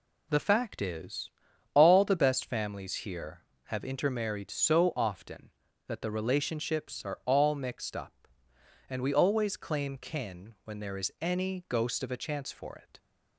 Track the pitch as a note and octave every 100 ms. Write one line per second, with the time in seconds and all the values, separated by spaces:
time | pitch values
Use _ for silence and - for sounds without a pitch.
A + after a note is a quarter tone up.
0 | _ _ _ D3 - G#3+ A#3+ - F#2+ E2
1 | F#2 - - _ _ _ _ C#3+ E3 F#3
2 | G3+ F#3 C3+ B2+ - A#2 G#2 G2+ F#2+ -
3 | G#2 F2 D#2 - _ _ - G#2+ - C3+
4 | C#3+ B2 A2+ G#2 G2 - - D#3+ F3+ -
5 | A2+ F#2+ - D#2+ F2+ _ _ _ - A#2
6 | A2 G#2+ A2+ C#3+ - D#3 - D#3 - -
7 | G2+ - - C#3 D3+ D3 B2+ - - F2+
8 | D2 _ _ _ _ _ - _ _ B2+
9 | C3 C#3 F#3 A3 G#3+ - - D3 C#3 C#3
10 | - D3+ G#2+ F2+ G#2 A2 - G#2+ G2+ G2
11 | F#2+ _ E3+ F3+ F#3 F#3 - A#2 A#2 -
12 | B2 B2+ - D3 C3+ - - - - -
13 | _ _ _